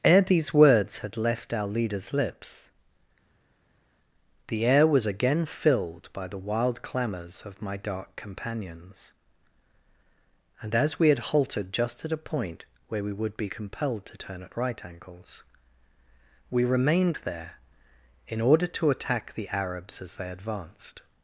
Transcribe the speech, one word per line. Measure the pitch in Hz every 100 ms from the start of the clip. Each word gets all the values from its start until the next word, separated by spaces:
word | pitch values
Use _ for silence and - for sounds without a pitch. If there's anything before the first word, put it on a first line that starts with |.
Ere | 147 185
these | 190 175 151
words | 147 151 113 101 -
had | 104
left | 113 113 120 -
our | 113 104
leader's | 110 113 101 -
lips, | 139 104 - - - - _ _ _ _ _ _ _ _ _ _ _ _ _ _ _ _ _ -
the | 110 117
air | 139
was | 160 143 107
again | 98 123 160
filled | 160 - 156 123 87 85 -
by | - 92
the | 98
wild | 95 110 123 117
clamours | - 131 120 90 85 - 101
of | 92
my | 101 101
dark | 104 95 - -
companions, | 101 92 117 117 92 82 90 - - _ _ _ _ _ _ _ _ _ _ _ _ _ _ _
and | 107
as | 117 151 -
we | 156
had | 139
halted | - 151 131 113 92
just | 107 120 -
at | 156
a | 156 -
point | 147 95 82 - _ _
where | 107
we | 101
would | 101 110 -
be | 101
compelled | - 104 - 143 110 -
to | -
turn | - 92
at | 90 -
right | 127 113 90
angles, | 85 - 87 - - - _ _ _ _ _ _ _ _ _ _
we | 123
remained | 123 127 135 175 180 160 -
there | 85 82 - _ _ _ _ _ _ -
in | 110
order | 117 160 175
to | - 156
attack | 131 - 120 -
the | - 101
Arabs | 101 92 90 95 -
as | 90 -
they | 90
advanced. | 90 104 104 82 - - - _ _